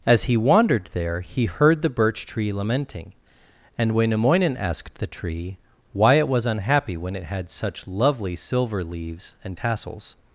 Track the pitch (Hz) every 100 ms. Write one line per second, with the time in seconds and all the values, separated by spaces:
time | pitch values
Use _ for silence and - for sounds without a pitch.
0 | - 120 - 117 117 185 226 117 - 90
1 | 85 85 90 - 110 - 151 160 156 120
2 | 110 110 - 117 104 101 104 131 139 107
3 | 98 - _ _ _ _ _ - 113 110
4 | 113 110 117 180 175 123 95 82 - -
5 | 101 - 87 82 87 98 _ _ _ 98
6 | 110 147 147 127 117 107 98 143 113 82
7 | 90 95 82 98 87 - 104 - - 95
8 | 131 127 98 87 - 127 120 104 85 85
9 | 82 82 - _ 98 90 117 113 - 101
10 | - - _